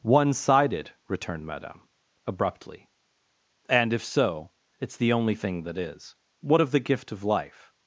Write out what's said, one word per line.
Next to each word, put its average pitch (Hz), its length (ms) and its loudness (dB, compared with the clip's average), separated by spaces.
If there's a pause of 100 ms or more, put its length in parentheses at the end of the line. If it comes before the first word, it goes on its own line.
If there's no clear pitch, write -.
"One 143 320 4
sided," 135 600 2 (140)
returned 85 380 -6
Madame, - 420 -12 (380)
abruptly. - 640 -4 (800)
"And, 120 240 2
if 117 100 -2
so, 87 460 -2 (300)
it's - 180 -10
the 117 160 2
only 113 220 2
thing 90 300 -4
that 85 140 -8
is. 82 380 -10 (240)
What 160 220 2
of 143 100 2
the 131 160 0
gift - 240 -2
of 101 140 -10
life?" 98 500 -4 (120)